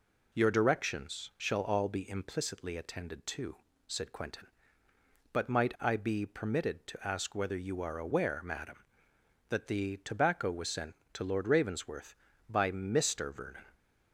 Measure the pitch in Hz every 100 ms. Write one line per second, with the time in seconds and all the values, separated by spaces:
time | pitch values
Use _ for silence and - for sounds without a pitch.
0 | _ _ _ 113 110 107 113 156 - 82
1 | 67 - - _ - 104 98 101 101 101
2 | 92 98 - - - - 90 85 - 92
3 | 87 - - - 104 - _ _ - -
4 | - - - - - _ _ _ _ _
5 | _ _ _ 127 113 123 120 - 120 110
6 | 107 107 104 - 107 131 104 87 - -
7 | 98 95 - 101 98 95 92 92 85 80
8 | 82 151 143 76 87 73 71 - _ _
9 | _ _ _ _ _ 110 - 104 98 98
10 | - - 156 175 95 87 85 - 78 -
11 | _ - 95 95 98 156 120 82 - 73
12 | - - _ _ - 107 98 95 95 127
13 | - - 71 - 67 65 - _ _ _
14 | _